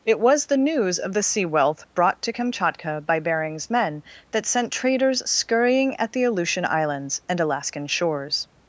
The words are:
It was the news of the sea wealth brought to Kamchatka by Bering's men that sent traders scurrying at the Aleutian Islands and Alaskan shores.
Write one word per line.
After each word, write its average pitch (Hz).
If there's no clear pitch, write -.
It 214
was 269
the 277
news 262
of 190
the 208
sea 202
wealth 151
brought 180
to 226
Kamchatka 170
by 165
Bering's 156
men 180
that 214
sent 240
traders 262
scurrying 247
at -
the 254
Aleutian 185
Islands 143
and 180
Alaskan 147
shores. 147